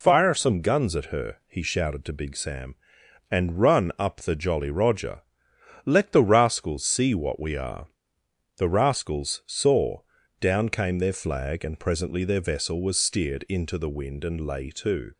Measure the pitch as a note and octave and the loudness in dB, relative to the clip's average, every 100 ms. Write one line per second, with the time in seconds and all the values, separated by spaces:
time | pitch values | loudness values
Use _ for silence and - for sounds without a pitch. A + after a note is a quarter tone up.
0 | F3+ D#3 F#3 D3 C#3 F#2 F2+ C#3+ A#2 D#2+ | 6 6 4 2 2 2 2 2 0 -2
1 | - D2 A1 - _ - D#2 F2+ D#2+ C#2+ | -4 -6 -6 -12 _ -8 -4 -2 -2 -4
2 | - D2 C#2+ C#2 D#2+ C2+ C2 - _ _ | -8 -8 -8 -6 -8 -8 -10 -16 _ _
3 | _ _ _ F#2+ F2+ E2+ B2 D#3+ F2 - | _ _ _ 0 0 4 4 4 2 -2
4 | F#2+ - - D#2 F2 D#2+ C#2+ D#2 A2+ G#2 | -4 -4 -4 -2 -2 -2 -2 0 0 0
5 | A#1 G1+ _ _ _ _ - - - E3+ | -6 -10 _ _ _ _ -20 -8 2 2
6 | - - G#2 A2 A#2+ - E2+ D2 - - | 6 4 8 6 6 2 -4 -4 -2 0
7 | C3 G2+ D2 - D#2 C#2+ B1+ G1+ D2+ _ | 2 2 -2 -4 -4 -4 -6 -8 -14 _
8 | _ _ _ _ _ - F2+ G2 C#3 B2+ | _ _ _ _ _ -2 2 4 2 0
9 | - D2 C#2+ - - - C#3 C3 C2 G1+ | -4 -4 -4 -8 -8 0 4 4 2 -4
10 | _ _ _ _ F#2 G2 A2+ - F#2+ F2+ | _ _ _ _ 0 0 0 -2 -2 0
11 | F#2 - D#2+ C2+ C2+ E2 D#2 D#2+ - E2 | -2 -2 -4 -4 -4 -6 -6 -6 -2 -2
12 | F2 F2+ F#2 G2+ F2 D2 - E2+ F#2+ F#2 | -2 -4 0 -2 -2 -4 -4 -4 -2 -2
13 | - G#2+ D2+ C#2 - F#2+ E2 F2 D#2 D2 | -2 -2 -2 -4 -4 -4 -4 -4 -4 -6
14 | C#2 C#2+ E2+ E2 D2 C#2 C2+ - A2 F2 | -8 -6 -6 -6 -6 -6 -8 -6 -4 -2
15 | G#1+ | -4